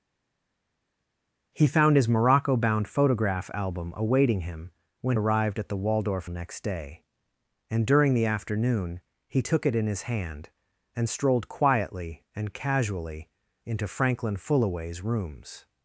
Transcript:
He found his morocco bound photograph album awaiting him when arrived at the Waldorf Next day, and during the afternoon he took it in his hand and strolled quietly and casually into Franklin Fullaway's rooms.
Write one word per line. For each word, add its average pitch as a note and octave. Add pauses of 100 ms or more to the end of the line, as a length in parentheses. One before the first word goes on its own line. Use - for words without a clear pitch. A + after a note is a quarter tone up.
(1600)
He D3+
found D3+
his A#2+
morocco B2+
bound A2
photograph A2
album F2+
awaiting A2+
him E2 (300)
when B2+
arrived A2
at G#2
the G#2
Waldorf G2+
Next F2
day, D#2+ (640)
and A2+
during C#3+
the A2+
afternoon G#2+ (280)
he C3
took D#3
it A#2+
in A2
his G2+
hand E2+ (480)
and A#2
strolled B2+
quietly F#2+ (100)
and G#2+
casually F#2+ (380)
into A2
Franklin A#2
Fullaway's F2+
rooms. F#2 (180)